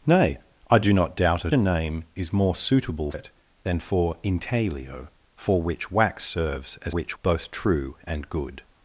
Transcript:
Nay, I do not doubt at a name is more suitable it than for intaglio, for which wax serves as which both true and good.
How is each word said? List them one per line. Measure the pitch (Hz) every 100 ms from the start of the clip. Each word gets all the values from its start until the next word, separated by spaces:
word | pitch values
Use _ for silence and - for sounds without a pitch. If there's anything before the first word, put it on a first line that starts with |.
Nay, | - 180 110 - _ _ -
I | 117
do | 104
not | 98 85
doubt | - 87 87
at | 85
a | 143
name | 95 85 80 80 80
is | - 87
more | 101 95 87
suitable | - 135 127 78 76
it | - - _ _ _
than | 95 87
for | - 92 85 82
intaglio, | 101 90 - 120 107 71 65 65 71 _ _
for | - - 92
which | 85 80 -
wax | 95 107 -
serves | - 87 80 73 73 -
as | -
which | 85 - -
both | 92 82 -
true | - 107 78 67 -
and | - 78 73
good. | 80 65 65 _ _